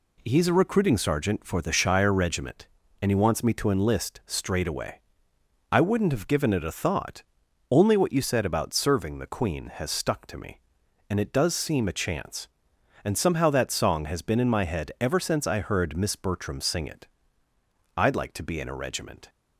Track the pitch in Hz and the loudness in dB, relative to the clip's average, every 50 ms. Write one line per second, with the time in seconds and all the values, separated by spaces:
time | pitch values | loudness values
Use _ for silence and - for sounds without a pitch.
0 | _ _ _ _ _ 107 120 165 180 175 170 180 185 - - 190 190 202 131 95 | _ _ _ _ _ 2 2 2 4 4 4 4 2 4 2 2 4 4 2 2
1 | - - 76 76 78 101 107 - - - - 90 76 82 76 - - 92 92 92 | 2 0 -2 0 0 -2 -2 -2 -4 -4 -4 -2 -2 0 0 0 2 2 4 4
2 | 101 101 98 95 90 85 - - 69 62 - - - _ _ _ _ _ _ _ | 4 4 4 2 2 0 -2 -4 -8 -10 -12 -16 -20 _ _ _ _ _ _ _
3 | - 98 98 98 104 113 110 - - 117 104 - - 107 98 95 98 117 113 - | 0 2 2 4 4 4 2 2 0 -2 -2 0 0 0 2 2 2 2 0 0
4 | - - _ - _ - - - - - 95 90 90 82 73 64 55 - - _ | -2 -8 _ -16 _ -8 -8 -8 -4 -2 -2 -2 0 -2 -4 -6 -8 -10 -12 _
5 | _ _ _ _ _ _ _ _ _ _ _ _ _ _ - 117 160 190 233 233 | _ _ _ _ _ _ _ _ _ _ _ _ _ _ 4 4 4 4 2 2
6 | 214 175 139 101 - - 143 143 147 117 98 87 73 80 - - - 165 196 - | 2 0 0 -2 -2 0 0 2 2 2 0 0 -2 -4 -6 -2 0 0 0 0
7 | - - - - _ _ _ _ _ _ _ _ _ _ 123 151 196 220 220 196 | -4 -6 -16 -18 _ _ _ _ _ _ _ _ _ _ 6 6 6 6 6 4
8 | 180 - - 135 127 - - 117 101 90 80 80 76 - - - - 143 143 113 | 2 2 0 -2 -2 0 -2 0 0 0 -2 -2 -4 -2 -4 -2 2 2 2 2
9 | 82 78 71 67 67 - - - 131 101 76 69 64 - - - 78 73 - - | 0 -6 -8 -10 -10 -12 -4 -2 -2 -2 -2 -4 -8 -12 -10 -10 -8 -6 -6 -4
10 | - - 107 - - - - - - - - _ _ _ _ _ _ _ _ _ | -2 -4 -4 -4 -8 -16 -14 -14 -14 -14 -18 _ _ _ _ _ _ _ _ _
11 | _ _ 104 104 104 - - 131 151 175 165 - - - 160 135 110 95 - - | _ _ -2 -2 -2 0 0 0 2 2 0 -4 -4 -2 0 0 0 0 -2 -4
12 | - - 85 69 - - - - - _ _ _ _ _ _ _ _ _ _ - | -4 -4 -4 -6 -8 -10 -14 -14 -14 _ _ _ _ _ _ _ _ _ _ -8
13 | _ 107 101 - - 175 180 160 170 156 143 135 117 - - - 120 101 85 78 | _ -4 -2 2 2 2 2 4 2 2 4 2 0 0 -2 0 2 2 2 2
14 | 78 76 90 82 - - 110 120 123 123 113 104 95 80 82 82 76 - - _ | -2 -4 -6 -6 -2 0 0 2 2 2 2 2 0 0 -2 -4 -6 -6 -4 _
15 | 117 127 165 185 - - 165 151 143 85 92 107 92 - 107 92 87 80 76 87 | -2 0 0 -2 0 0 -2 -2 0 -2 -2 -2 -2 0 0 0 0 0 0 -2
16 | 101 104 - _ - 95 90 - - - 71 69 - - - 90 76 - - _ | -2 -2 -4 _ -4 -4 -4 -4 -6 -10 -8 -6 -6 -4 -4 -4 -4 -6 -10 _
17 | - _ _ _ _ _ _ _ _ _ _ _ _ _ _ _ _ _ _ - | -20 _ _ _ _ _ _ _ _ _ _ _ _ _ _ _ _ _ _ 2
18 | 95 135 139 - 67 64 _ - 76 76 85 76 65 64 67 65 67 65 60 - | 2 2 2 0 -6 -6 _ -12 -8 -6 -6 -6 -6 -8 -8 -8 -8 -8 -8 -10
19 | 55 - 55 - - - _ _ _ _ _ | -12 -12 -18 -20 -20 -20 _ _ _ _ _